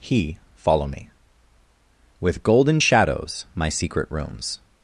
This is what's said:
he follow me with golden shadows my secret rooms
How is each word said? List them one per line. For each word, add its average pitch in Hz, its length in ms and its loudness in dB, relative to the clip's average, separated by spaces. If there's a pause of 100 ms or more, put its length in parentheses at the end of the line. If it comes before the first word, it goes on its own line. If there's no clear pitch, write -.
he 87 360 -2 (200)
follow 76 300 2
me - 220 -12 (1080)
with 90 240 -2
golden 139 380 4
shadows - 760 0
my 80 140 -2
secret - 420 -4
rooms 73 480 -8 (240)